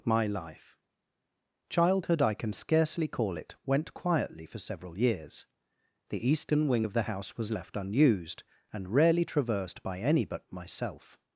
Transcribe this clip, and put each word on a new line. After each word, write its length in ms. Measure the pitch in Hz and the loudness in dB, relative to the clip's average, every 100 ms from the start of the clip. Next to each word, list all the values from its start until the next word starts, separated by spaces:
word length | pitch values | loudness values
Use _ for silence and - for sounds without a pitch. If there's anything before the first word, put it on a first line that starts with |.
My 220 | 117 113 | 2 2
life 540 | 107 101 82 - - _ _ _ _ _ _ _ _ _ _ | 2 -2 -6 -16 -20 _ _ _ _ _ _ _ _ _ _
childhood 540 | - 175 190 - 165 | 2 4 2 2 2
I 100 | 120 | 2
can 200 | 104 107 | 2 -4
scarcely 540 | - - 160 156 - 156 | -4 2 2 4 0 -2
call 300 | - 104 85 | 0 -2 -2
it 180 | - - | -8 -12
went 280 | - 139 160 | 0 0 0
quietly 520 | - 175 160 101 - | -6 0 0 0 -6
for 120 | 80 104 | -10 -8
several 400 | - 90 90 85 | -6 -8 -8 0
years. 480 | 120 92 76 - - _ _ _ _ _ _ | 2 2 -6 -12 -14 _ _ _ _ _ _
The 180 | 98 123 | -2 0
eastern 400 | 151 - 151 151 | 0 2 0 2
wing 180 | 120 | 2
of 120 | 110 | 2
the 160 | 110 110 | 0 -2
house 280 | 98 - - | -4 -6 -6
was 140 | 107 | -4
left 240 | 104 - | -4 -4
unused, 720 | 104 95 113 147 98 80 - _ _ _ | -6 -2 4 6 4 -2 -12 _ _ _
and 200 | 107 92 | -10 0
rarely 320 | 117 165 170 | 4 4 4
traversed 580 | 170 151 120 101 92 - | 0 0 0 -2 -2 -6
by 160 | 95 92 | -6 -2
any 260 | 117 156 | 2 2
but 260 | 92 85 _ | 0 -6 _
myself. 680 | 90 90 - 117 73 - - _ | -12 -8 -6 -6 -8 -18 -20 _